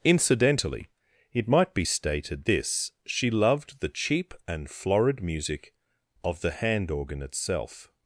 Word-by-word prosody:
Incidentally 140 -5 +4 0.5
it 120 -2 -1
might 175 +8 +5
be 95 -4 0
stated 75 -3 -2
this - - +1
she 125 - +1
loved 135 +6 +2
the - - -2
cheap 170 +5 -1
and 80 -5 -7
florid 110 +5 +2
music 75 -3 -5 0.5
of 85 -1 -3
the 85 - 0
hand 110 -5 -1
organ 70 -1 -5
itself. 65 - -5
105 Hz, 135 wpm, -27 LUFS, -, 0.5 s, might